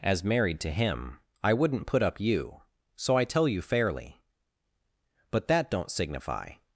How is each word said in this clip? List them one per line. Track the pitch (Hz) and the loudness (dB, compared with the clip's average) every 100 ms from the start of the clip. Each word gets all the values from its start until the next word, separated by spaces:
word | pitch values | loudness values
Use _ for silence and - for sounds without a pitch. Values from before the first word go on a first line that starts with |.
As | 90 92 | 2 0
married | 98 120 101 78 | 2 2 2 0
to | 82 | -4
him, | 78 113 64 64 - _ _ | 0 -2 -2 -8 -14 _ _
I | 101 | 2
wouldn't | 117 156 123 85 | 4 2 0 0
put | 127 | 2
up | 98 - | 2 0
you; | 107 98 62 - _ _ _ | 0 0 -2 -14 _ _ _
so | - - | -6 2
I | 131 | 2
tell | 123 165 156 | 2 2 2
you | 95 | 0
fairly. | - 120 110 67 - - _ _ _ _ _ _ _ _ _ _ _ | 0 0 0 -2 -10 -20 _ _ _ _ _ _ _ _ _ _ _
But | 110 - | -4 2
that | 165 - | 2 2
don't | 98 - | -4 -2
signify. | - 80 67 - 53 50 - _ | -4 -4 -4 -6 -6 -8 -16 _